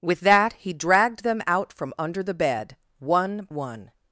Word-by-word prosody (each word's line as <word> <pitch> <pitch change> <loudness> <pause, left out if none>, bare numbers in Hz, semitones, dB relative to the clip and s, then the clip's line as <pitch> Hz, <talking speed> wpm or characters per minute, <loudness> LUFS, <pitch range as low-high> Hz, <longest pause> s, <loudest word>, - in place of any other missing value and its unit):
With 175 -1 -2
that 205 +4 +6
he 190 -2 -9
dragged 190 +9 +3
them 225 -2 -1
out 180 +3 0
from 145 -6 -10
under 165 +4 -5
the 195 +1 -5
bed 130 - -3 0.2
one 180 +8 -1
one. 130 -9 -11
180 Hz, 175 wpm, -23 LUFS, 155-200 Hz, 0.2 s, that